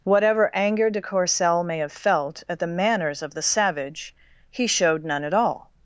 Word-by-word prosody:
Whatever 210 +2 +4
anger 215 +3 +2
de 210 -1 -4
Courcelles 175 -2 +1
may 165 -1 -4
have 150 -2 -4
felt 155 -7 -1
at 175 -1 -6
the 175 - -2
manners 170 -4 -1
of 155 -2 -9
the 160 - -7
savage 155 -6 -1 0.3
he 250 -2 -2
showed 160 -6 +2
none 145 -2 -3
at 150 - -6
all. 230 +3 0
175 Hz, 185 wpm, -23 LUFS, 155-205 Hz, 0.3 s, Whatever